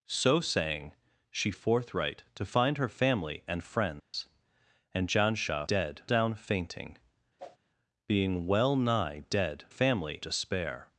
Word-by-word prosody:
So - - +4
saying, 75 -1 -1 0.4
she 105 - 0
forthright 115 +5 -1
to 105 - -5
find 125 +8 +3
her 130 -3 +1
family 105 - 0
and 85 0 -3
friends, 90 -8 -3 0.6
and 90 -1 -1
Janshah 105 -8 +2
dead 75 -1 -1
down 115 -2 +3
fainting, 105 -5 -5 1.1
being 95 -4 +1
well 110 +9 +4
nigh 105 - +1
dead 90 -8 -1
family 115 - 0
despair. - - -3
100 Hz, 115 wpm, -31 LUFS, 85-115 Hz, 1.1 s, So